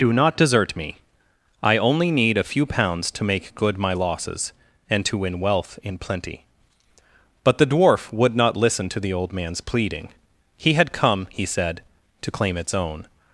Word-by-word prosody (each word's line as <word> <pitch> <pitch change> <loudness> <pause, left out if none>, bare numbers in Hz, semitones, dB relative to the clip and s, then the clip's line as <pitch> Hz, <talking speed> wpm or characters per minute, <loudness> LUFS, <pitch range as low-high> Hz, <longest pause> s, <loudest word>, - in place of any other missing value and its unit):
Do 125 -3 +4
not 150 +7 +4
desert 125 - +3
me. 80 -4 -9 0.6
I 110 +1 +5
only 145 +10 +2
need 115 -8 +3
a 100 - +2
few 145 +8 -1
pounds 90 -11 -1
to - - -6
make 95 -4 -2
good 105 -3 -1
my 95 -1 -1
losses 90 -2 -3 0.4
and 100 -2 +1
to - - 0
win 95 -3 -4
wealth 100 +2 -1
in 95 -3 -9
plenty." 90 0 -8 1.0
But - - +4
the 150 - +7
dwarf 160 +7 +4
would 115 +1 +2
not 120 -3 +3
listen 105 -4 +1
to 115 - -5
the 100 -2 -4
old 90 +1 -4
man's 85 -3 -6
pleading. 110 -7 -3 0.5
He 160 - +3
had 175 +2 +4
come, 95 -6 +1
he 100 - -4
said, 85 -2 -3 0.4
to - - -6
claim 95 -3 -2
its 85 - -5
own. 80 -5 -4
100 Hz, 185 wpm, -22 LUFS, 90-120 Hz, 1.0 s, the